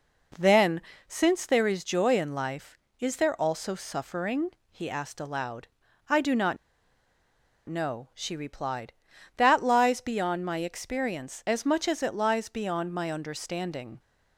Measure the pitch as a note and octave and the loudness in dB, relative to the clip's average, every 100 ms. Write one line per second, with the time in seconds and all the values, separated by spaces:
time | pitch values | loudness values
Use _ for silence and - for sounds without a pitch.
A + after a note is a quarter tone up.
0 | _ _ _ - F#3 G#3 F#3+ E3 - - | _ _ _ 2 6 8 6 2 -6 -20
1 | _ - D#4+ F4+ - B3 G#3+ F#3 - F3+ | _ 2 4 4 2 2 2 0 -2 2
2 | A3 A#3+ D3 C#3 C3 C#3 - _ _ _ | 4 2 0 -4 -4 -6 -14 _ _ _
3 | B3+ B3+ D#4 - D#3 D#3+ - F#3+ - D3 | -4 0 0 2 0 0 -6 -8 -6 -8
4 | - F3 F#3 C4 F4 _ _ _ E3 C#3+ | -6 -6 -4 -2 -4 _ _ _ -6 -6
5 | C#3+ - C#3+ C#3+ B2 A#2 - _ _ _ | -8 -10 -8 -6 -6 -8 -14 _ _ _
6 | _ D4+ C#4+ B3 F#3+ - _ _ _ _ | _ 2 2 2 2 -2 _ _ _ _
7 | _ _ _ _ _ _ - E3 D3+ A#2 | _ _ _ _ _ _ -8 -4 -4 -4
8 | C3 - - D#3+ C#3+ - C3+ B2+ A2+ _ | -12 -12 -8 -8 -10 -6 -4 -4 -8 _
9 | _ - - - B3 D4+ B3 A#3+ B3 B3 | _ -20 -20 4 6 6 6 6 4 2
10 | - A3 F3+ F3 F3+ E3 F3 - - B3+ | -4 -2 0 -2 -2 -4 -6 -8 -8 -4
11 | B3+ E3+ C3 - - A3+ C#4 D#4+ F4 D4+ | -4 -4 -10 -8 -2 0 2 0 0 -2
12 | C4+ G3+ G#3+ A3+ G#3+ A3 G3+ E3+ F3 F3 | -2 0 0 0 -4 -6 -2 -2 -2 -4
13 | E3+ D#3 D3+ D3+ - F3 F3+ D3+ B2 B2+ | -4 -4 -6 -10 -8 -6 -6 -8 -12 -16
14 | _ _ _ | _ _ _